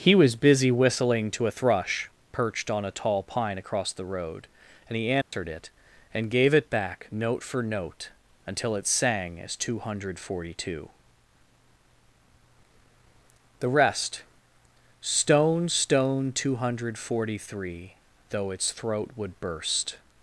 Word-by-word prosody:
He 185 +2 +9
was 135 -11 +8
busy 130 0 +6
whistling 120 -3 +3
to - - -2
a - - +1
thrush - - +1 0.2
perched - - -2
on 105 -1 -2
a 95 - -5
tall 100 0 -1
pine 105 -1 -3
across 95 - -3
the 95 - -10
road, 90 -4 -8 0.4
and 115 - -5
he 115 +2 -1
answered 130 -10 -1
it 80 +1 -12 0.4
and 110 0 -3
gave 130 +4 +5
it 155 - +5
back 95 -6 -3
note 115 +3 -2
for 130 - -3
note 105 -8 -6 0.4
until 105 +3 -3
it 100 - -6
sang 95 -10 +2
as - - -6
two 120 -3 -3
hundred 100 -5 -7
forty 85 -3 -8
two - - -7 2.7
The - - -1
Rest - - +3 0.8
Stone 155 - +4
Stone 135 -4 +3
two 135 0 0
hundred 120 -2 -4
forty 110 -3 -4
three 90 -2 -10 0.4
though 100 -2 -3
its 95 0 0
throat 110 -2 -4
would 100 -4 -9
burst. - - -1
110 Hz, 140 wpm, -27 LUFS, 95-125 Hz, 2.7 s, He